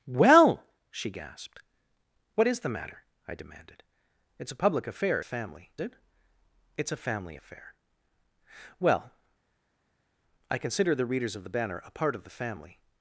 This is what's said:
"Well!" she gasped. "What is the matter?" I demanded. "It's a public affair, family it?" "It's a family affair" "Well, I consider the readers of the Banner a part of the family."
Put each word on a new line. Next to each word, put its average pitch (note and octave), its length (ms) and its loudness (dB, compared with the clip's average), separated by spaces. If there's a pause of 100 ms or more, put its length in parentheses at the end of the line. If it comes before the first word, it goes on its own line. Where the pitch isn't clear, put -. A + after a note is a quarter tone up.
"Well!" G3 580 8 (240)
she - 220 -8
gasped. - 480 -16 (720)
"What A3 140 4
is B3 140 -2
the D3 80 -4
matter?" F2 340 -8 (240)
I D#2 80 -8
demanded. - 480 -20 (560)
"It's C#3 120 -10
a C3 100 -8
public F3+ 260 2
affair, B2 360 -2
family F#2+ 580 -10
it?" A3 160 -8 (800)
"It's D3 140 -6
a D3+ 60 -4
family F#2+ 400 -6
affair" - 420 -20 (1040)
"Well, B2+ 320 2 (1400)
I - 80 0
consider E3+ 380 0
the B2+ 100 0
readers A#2+ 300 -2
of F#2+ 80 -12
the F#2 60 -12
Banner G2+ 360 -4
a - 60 -20
part D3 240 -2
of F2+ 80 -12
the F2+ 80 -20
family." G2 480 -10 (200)